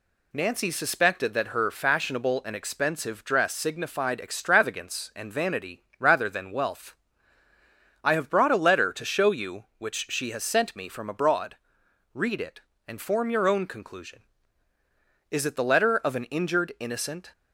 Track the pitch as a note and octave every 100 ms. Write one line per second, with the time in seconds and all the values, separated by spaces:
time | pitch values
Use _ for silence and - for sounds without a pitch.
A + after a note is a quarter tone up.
0 | _ _ _ C3+ F#3 A#3+ F#3+ - C#3+ -
1 | F3 F#3 A#2 A2 A2 A#2+ A2 - C3+ D#3
2 | - B2+ B2+ B2+ A2+ G#2 - - C#3+ D#3+
3 | A#2 A2 - C#3 G#2 - D#3+ D#3 D#3+ -
4 | C3 B2 - - - F#3+ C3+ F#2 F2 -
5 | - - A2 A#2 F3+ C#3 F#2 F2 _ _
6 | C3 D#3+ G#2+ F#2+ F#2+ A2+ B2+ F2 - _
7 | _ _ _ _ _ _ _ _ _ _
8 | C#3+ D#3+ C#3+ F3+ C#4 A#3 E3 F#3 F#2+ -
9 | - - G#3 D#3+ G2 F#2+ - _ A2 -
10 | - - A#2+ A2+ - - A3+ G2 F#2 -
11 | G#2+ G2+ D3 A#2 G2+ - _ _ _ _
12 | _ A#2+ A3 G3 F2 - _ _ - A2+
13 | - G#3+ A#3 A3+ F#3+ G3+ F#3 A2 - F#2
14 | E2 - _ _ _ _ _ _ _ _
15 | _ _ _ D3+ C#3+ - B2 C#3+ A3 A3+
16 | C#3+ B2+ A#2+ D3+ F3 F3 F3 - A#2+ A#2+
17 | - E3 - _ _